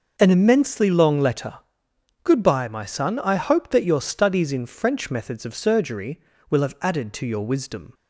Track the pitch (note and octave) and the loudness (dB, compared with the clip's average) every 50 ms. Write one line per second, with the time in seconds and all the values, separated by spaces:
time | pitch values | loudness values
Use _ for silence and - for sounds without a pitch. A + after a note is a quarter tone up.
0 | _ _ _ - G#3 F#3 F#3 F3+ G3 A3 B3+ C#4 C#4 - - - A3 G3 F3+ E3+ | _ _ _ 4 4 6 6 6 6 6 6 4 2 0 0 0 0 2 4 4
1 | E3 D3+ D3 C#3+ C#3 C3 A2+ - - A#2 - - _ _ _ _ _ _ _ _ | 4 4 4 2 0 0 -2 -4 -10 -14 -14 -16 _ _ _ _ _ _ _ _
2 | _ _ _ _ _ - E4 A#3+ F#3 - C#3+ C3 B2+ A2 A2 A2 A#2 - - - | _ _ _ _ _ 2 2 4 4 2 2 2 -2 -6 -8 -10 -10 -10 -6 -4
3 | C#3 E3 G#3+ C#4 - F#3+ G3 F3+ - - D4 E4+ - - - B3 A#3 F3 D#3 C#3 | -4 -4 -4 -4 -2 -2 -2 -2 0 0 0 0 0 0 0 0 2 2 0 0
4 | - - - - G#3 G3+ F3+ F#3 E3+ C#3 C#3 B2+ A#2+ - - - - A#3 C#4+ C4 | -2 -6 -2 0 0 0 2 0 -2 -2 -2 -6 -6 -8 -8 -4 -4 -4 -2 -4
5 | - - C3 A#2 - - B2 A2 - A#2+ G#2+ - - G#3+ A3 A3+ E3+ - A#2 G2+ | -6 -6 -8 -8 -6 -8 -12 -10 -10 -12 -12 -4 -2 0 0 0 -2 -4 -8 -8
6 | F#2+ A#2+ D#3+ _ _ _ _ _ _ _ D#3 C#3+ C#3+ C3 - _ - F#3 F3 D3+ | -8 -10 -12 _ _ _ _ _ _ _ 0 0 0 -2 -4 _ -4 -4 -2 -4
7 | A#2 G#2+ - - C3+ A#2+ A2 G#2 G#2 A2 C3+ C3+ C3 - - G2+ D#2 - - _ | -6 -6 -8 -8 -6 -4 -4 -4 -2 -4 -4 -4 -6 -10 -12 -14 -14 -18 -20 _
8 | _ | _